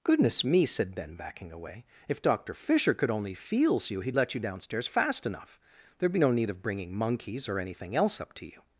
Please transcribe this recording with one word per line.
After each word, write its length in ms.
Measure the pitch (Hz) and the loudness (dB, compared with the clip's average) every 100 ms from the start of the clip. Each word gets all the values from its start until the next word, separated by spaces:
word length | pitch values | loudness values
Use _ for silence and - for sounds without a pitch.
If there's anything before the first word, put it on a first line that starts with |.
"Goodness 400 | - 311 127 - | 4 4 4 4
me," 220 | - 180 | 4 4
said 300 | 143 - 95 | 4 2 -2
Ben, 200 | 92 78 | -4 -8
backing 360 | 85 - - 87 | -10 -12 -10 -14
away, 340 | 82 82 95 - - - | -12 -12 -14 -18 -20 -6
"if 140 | 143 | 0
Doctor 320 | 160 110 - | 2 2 -2
Fisher 400 | - - 302 - | -8 2 4 4
could 180 | 117 127 | 2 0
only 220 | 107 101 | 0 -2
feels 580 | 90 - 226 311 131 - | -8 -2 2 4 2 0
you 100 | 95 | -4
he'd 160 | 104 | 0
let 180 | 127 127 | 0 0
you 80 | 123 | -2
downstairs 460 | 107 92 - 110 - | -4 -6 -6 -4 0
fast 400 | 240 294 - 117 | 0 0 0 -4
enough. 320 | 92 - - _ - - _ | -6 -12 -20 _ -20 -20 _
There'd 140 | 180 | 0
be 60 | 185 | 4
no 160 | 143 | 4
need 180 | 120 110 | 4 0
of 120 | 92 | -2
bringing 320 | 107 98 87 | -4 -4 -4
monkeys 540 | 98 113 120 - 120 120 | -2 -2 -2 -4 -8 -4
or 100 | 98 | -4
anything 380 | 92 87 87 123 | -4 -8 -4 0
else 240 | 202 - | 0 0
up 140 | - | -8
to 120 | - 82 | -12 -14
you." 160 | - _ | -16 _